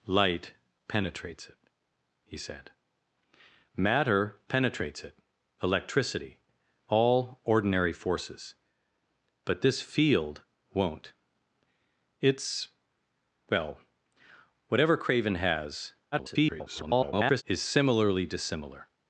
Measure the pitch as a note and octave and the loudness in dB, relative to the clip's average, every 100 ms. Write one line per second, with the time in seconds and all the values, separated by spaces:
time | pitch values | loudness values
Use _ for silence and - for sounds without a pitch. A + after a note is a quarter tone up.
0 | - G2 G2 E2+ - - _ _ - A2 | 0 2 2 0 -8 -20 _ _ -4 -2
1 | F2 - - D#2+ - _ _ _ _ _ | -2 -6 -12 -14 -20 _ _ _ _ _
2 | _ _ _ D#2 - D2+ - _ _ _ | _ _ _ -14 -12 -14 -16 _ _ _
3 | _ _ _ _ - _ _ - G2 B2+ | _ _ _ _ -20 _ _ -2 2 2
4 | C#3+ G2 G#2+ - _ C3 B2+ - D2+ - | 4 2 2 -6 _ 0 0 -2 -8 -8
5 | - _ _ _ _ _ F#2 F#2 - - | -16 _ _ _ _ _ 0 0 0 -2
6 | - E2 C2+ - _ _ _ _ _ G#2+ | -2 -6 -10 -18 _ _ _ _ _ 2
7 | A#2+ B2 A#2+ B2 - A2 G2+ F#2 F2 D#2+ | 4 2 0 -8 2 2 4 2 0 -2
8 | F#2 E2+ - D2+ - - _ _ _ _ | -4 -4 -4 -14 -18 -20 _ _ _ _
9 | _ _ _ _ - F#2 C3 B2 - - | _ _ _ _ -4 2 2 0 -4 0
10 | D#3 G2+ D2+ D2 _ _ _ F#2+ F#2 D#2 | 4 4 0 -10 _ _ _ -2 -2 -4
11 | - _ _ _ _ _ _ _ _ _ | -18 _ _ _ _ _ _ _ _ _
12 | _ _ C3+ C3+ - - - _ _ _ | _ _ 0 0 -6 -8 -10 _ _ _
13 | _ _ _ _ _ G2+ D#2 C#2 _ _ | _ _ _ _ _ -2 -2 -10 _ _
14 | _ _ - - _ _ _ A2+ D#3+ D#3 | _ _ -20 -20 _ _ _ 2 4 2
15 | - B2 G#2+ F2+ F#2 D#2+ D2+ - - _ | 2 0 0 0 0 0 -4 -10 -14 _
16 | _ D3 C3+ - D#3 - - - D#2 B2 | _ -6 -4 0 0 -2 -10 -10 0 0
17 | C3+ G2 A#2+ C3 - F#2 - C#3+ C#3 A2+ | 2 0 2 2 0 -4 0 2 4 4
18 | G#2+ F#2 E2+ - - E2 D2 C#2 - _ | 2 2 -2 -6 -6 -8 -10 -16 -20 _